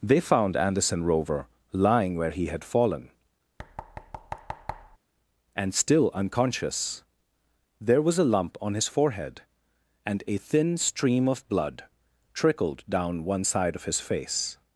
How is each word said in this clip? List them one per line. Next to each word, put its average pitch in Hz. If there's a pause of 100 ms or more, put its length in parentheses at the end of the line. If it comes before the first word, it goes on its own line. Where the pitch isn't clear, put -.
They 127
found 110
Anderson 92
Rover 80 (240)
lying 98
where 82
he 80
had 78
fallen, 95 (2500)
and 95
still 147
unconscious. 98 (760)
There 117
was 170
a 175
lump 98
on 104
his 104
forehead, 98 (640)
and 101
a 104
thin 160
stream 127
of 131
blood 76 (500)
trickled 95
down 87
one 95
side 90
of -
his -
face. - (180)